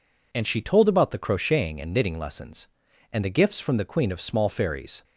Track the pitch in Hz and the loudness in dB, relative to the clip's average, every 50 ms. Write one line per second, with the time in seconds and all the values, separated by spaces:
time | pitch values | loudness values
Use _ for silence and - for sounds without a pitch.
0 | _ _ _ _ _ _ - 123 107 - - 117 - - 185 208 220 208 185 185 | _ _ _ _ _ _ -6 -4 -4 -2 -4 -4 -2 4 4 6 6 6 6 4
1 | 147 - - 104 - - 104 90 - - 156 151 98 80 76 73 69 82 90 123 | 2 2 0 -6 0 0 0 0 2 2 2 2 2 -2 -4 -6 -6 -2 0 0
2 | 117 95 80 80 78 73 - - 65 58 - - - _ _ _ _ _ _ _ | 0 0 -2 -4 -6 -6 -6 -8 -10 -10 -12 -14 -14 _ _ _ _ _ _ _
3 | _ _ - 110 98 98 98 147 190 202 - - - - 131 107 98 - - 170 | _ _ -4 -2 -2 0 2 2 2 2 2 -4 -2 0 0 0 -2 -2 0 0
4 | 139 95 92 - - - - 110 107 101 - - 107 85 73 67 - - - - | 0 0 -2 -4 -4 -2 0 2 0 0 0 -2 -2 -2 -2 -6 -8 -10 -10 -12
5 | _ _ _ | _ _ _